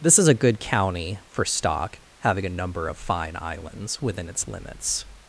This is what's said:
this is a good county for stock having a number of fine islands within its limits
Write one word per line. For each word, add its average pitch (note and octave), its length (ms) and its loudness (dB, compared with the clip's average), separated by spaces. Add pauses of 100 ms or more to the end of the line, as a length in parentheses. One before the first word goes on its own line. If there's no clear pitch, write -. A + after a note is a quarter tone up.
this D3+ 140 8
is F#3 100 8
a D3+ 60 10
good A2+ 260 4
county F#2+ 600 0 (100)
for - 160 -2
stock D#2 540 -2 (220)
having G2 220 2
a F#2+ 60 -4
number F2+ 400 -4
of D#2+ 100 -8
fine E2 400 -4
islands E2 640 -8
within F#2 280 -4
its - 180 -6
limits - 560 -6 (240)